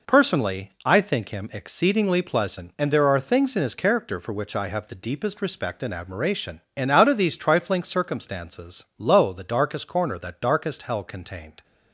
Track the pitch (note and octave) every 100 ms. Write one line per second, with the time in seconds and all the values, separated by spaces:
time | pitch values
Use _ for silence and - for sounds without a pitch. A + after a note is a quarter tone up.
0 | - C4+ C4 D#3 G#2 F#2+ G2+ _ B2+ F#3
1 | F#3+ B2+ G#2 G2+ G#2+ G2+ - - F3 G#3
2 | G3+ F3+ F3+ A#2+ G2+ - F2 - D3 D3
3 | C#3+ C#3 - B3+ C4+ A3 C3 - F#3+ A#3
4 | A#3 F2+ - G#2 G2+ G#2+ G2 G#2 - F#2
5 | A2+ C#3+ G#3+ - F#3+ - F2+ - B2 F2
6 | F2 F#2+ D#3 G#3 - D#2+ _ - C3+ C#3+
7 | A#3+ A#3+ F3 - - E3 - F#3+ - F#3
8 | F3 B2+ - F#2+ E2 - F2 - - _
9 | A2+ G3 A#2 F#2 F2 A#2+ C#3+ D3+ - F3+
10 | E3 F#2 F2 - B2 D3+ D#3+ - - A2
11 | F#2+ F#2 F2+ F2+ D#2 - _ _ _